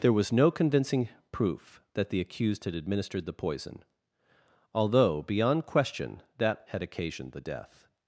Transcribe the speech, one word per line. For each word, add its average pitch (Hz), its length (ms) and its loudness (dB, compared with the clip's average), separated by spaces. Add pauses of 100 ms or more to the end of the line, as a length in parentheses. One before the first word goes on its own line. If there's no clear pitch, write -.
There 120 160 6
was 104 160 2
no 131 160 6
convincing 139 600 0 (220)
proof - 480 -2 (140)
that 101 160 -2
the 98 100 0
accused 104 460 -2
had 92 80 -4
administered 90 540 -4
the 85 120 -10
poison, 71 460 -6 (880)
although 107 480 4
beyond 117 460 0
question - 560 -2 (160)
that 110 280 0
had 90 160 -6
occasioned 78 500 -8
the 76 80 -12
death. 69 480 -12 (220)